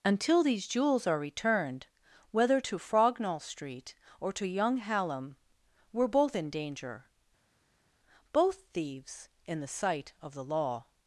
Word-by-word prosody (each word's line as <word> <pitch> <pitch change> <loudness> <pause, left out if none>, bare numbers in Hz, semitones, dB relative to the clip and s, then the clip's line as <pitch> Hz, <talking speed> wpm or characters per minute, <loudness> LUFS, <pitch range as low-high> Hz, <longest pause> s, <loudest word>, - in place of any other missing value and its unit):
Until 200 - +5
these 245 - +1
jewels 260 -1 +2
are 160 -4 +2
returned, 145 - -1 0.5
whether 245 +5 +5
to 215 -7 -3
Frognall 220 -4 +3
Street 130 -3 -11 0.3
or 190 - -2
to 195 -1 -4
young 215 +7 +1
Hallam, 175 - -3 0.6
we're 245 +3 +2
both 280 -3 +3
in 160 -5 -3
danger, 150 -2 -8 1.3
both 375 +5 +3
thieves 140 -6 -7 0.2
in 165 -1 -5
the 140 - -7
sight 165 0 -3
of 150 -3 -13
the 135 -1 -9
law. 140 -6 -2
190 Hz, 135 wpm, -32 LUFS, 145-240 Hz, 1.3 s, Until